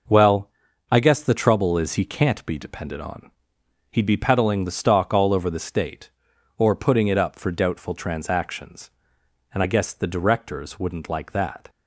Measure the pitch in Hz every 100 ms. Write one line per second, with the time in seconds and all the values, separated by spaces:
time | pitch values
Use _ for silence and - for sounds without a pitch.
0 | - 107 104 101 101 _ _ _ _ 123
1 | 135 143 - 123 - 107 95 85 80 -
2 | 95 - 147 107 - 78 - - 73 73
3 | - - - _ _ _ _ _ _ -
4 | 104 104 - 123 110 101 90 - - 101
5 | 90 101 98 98 87 80 - - 78 -
6 | - _ _ _ _ - 110 98 - 120
7 | 104 98 87 - 101 85 92 - - 85
8 | 92 80 78 87 85 - - - - _
9 | _ _ _ _ _ 95 98 104 - -
10 | 87 87 95 117 - 71 73 - 90 85
11 | - 80 71 101 90 - - _